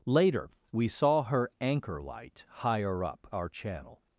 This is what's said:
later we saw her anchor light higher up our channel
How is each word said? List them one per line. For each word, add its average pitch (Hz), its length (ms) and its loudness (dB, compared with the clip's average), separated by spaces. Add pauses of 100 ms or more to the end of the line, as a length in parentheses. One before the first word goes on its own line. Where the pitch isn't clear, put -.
later 135 440 4 (220)
we 113 160 2
saw 147 360 4
her 120 280 0 (100)
anchor 127 400 -2
light 110 480 -14
higher 101 540 0
up - 280 -6
our 87 180 -4
channel - 520 -10 (160)